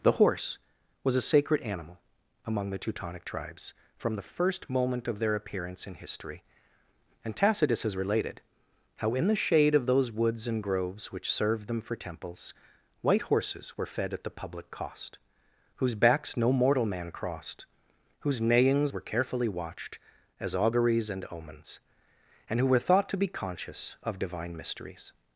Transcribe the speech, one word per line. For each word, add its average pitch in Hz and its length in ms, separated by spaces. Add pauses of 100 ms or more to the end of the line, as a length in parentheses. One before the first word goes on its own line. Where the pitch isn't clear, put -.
The 120 100
horse - 440 (460)
was 127 140
a 127 40
sacred 147 400
animal 87 380 (460)
among 104 240
the 95 80
Teutonic 90 480
tribes 80 480 (240)
from 110 180
the 101 60
first - 480
moment 127 400
of 101 100
their 107 160
appearance 90 500
in 92 100
history, 80 480 (800)
and 110 100
Tacitus 175 480
has 98 140
related, 98 420 (580)
how 113 160
in 135 140
the 214 80
shade 151 400
of 127 120
those 127 260
woods 113 340
and 110 160
groves 95 480
which - 200
served 107 360
them 117 140
for 113 160
temples, 87 560 (480)
white 175 220
horses - 540
were 95 80
fed 95 280
at 92 100
the - 60
public 85 420
cost, - 460 (600)
whose 123 180
backs 120 420
no 117 160
mortal 131 320
man 90 260
crossed, - 540 (540)
whose 139 200
neighings 131 540
were 95 80
carefully 123 480
watched 85 500 (400)
as 90 160
auguries 117 560
and 95 220
omens, 78 480 (680)
and 117 120
who 135 60
were 127 120
thought 190 300
to 196 80
be 185 100
conscious - 800
of 98 160
divine 87 360
mysteries. 90 540 (240)